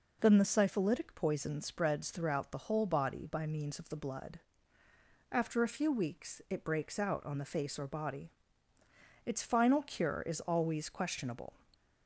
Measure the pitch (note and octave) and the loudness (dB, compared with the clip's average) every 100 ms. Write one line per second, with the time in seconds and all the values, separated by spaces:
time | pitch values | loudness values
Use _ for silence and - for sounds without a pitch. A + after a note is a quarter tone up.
0 | _ _ A3 G#3 G3+ - G3 G#3 F#3+ B3 | _ _ 8 10 8 4 4 2 2 0
1 | - - D#3+ D3+ D3+ D3+ - - D#3+ D3+ | -2 0 0 0 -2 -4 -6 -2 0 0
2 | D#3 - E3 C#3 - C#3 - A3 G#3+ D#3 | -4 -4 -2 -2 -4 -10 -2 -2 2 0
3 | C3+ - - D#3 D#3 D#3 D3 - - D3+ | 0 -4 -6 -4 -2 -4 -4 -8 -10 -8
4 | C#3 C3+ - D#3+ _ _ _ _ - - | -6 -8 -10 -14 _ _ _ _ -20 -20
5 | _ _ _ A#3+ A#3 A#3 A#3 - D#4 B3 | _ _ _ -2 0 0 0 0 0 2
6 | D#3+ - - - - F#3 - D#3+ D3 - | -2 -4 -14 -16 -6 -6 -2 -2 -2 -4
7 | G3+ D#3+ - C#3+ C#3 E3 C#3+ - C#3 D3+ | -2 -2 -4 -6 -4 -4 -4 -6 -6 -4
8 | D3+ C3+ E3 _ _ _ _ _ _ - | -4 -6 -12 _ _ _ _ _ _ -20
9 | - - - A3 - A#3+ A#3+ C#4+ C#4+ - | -20 -10 -6 -6 0 4 6 4 0 -2
10 | D#3+ - - D#3+ - E3+ E3 D#3 D3+ - | -2 0 -4 -6 0 2 2 -2 -6 -6
11 | F3+ - B2+ A2+ - - _ _ _ _ | -6 -4 -6 -8 -12 -16 _ _ _ _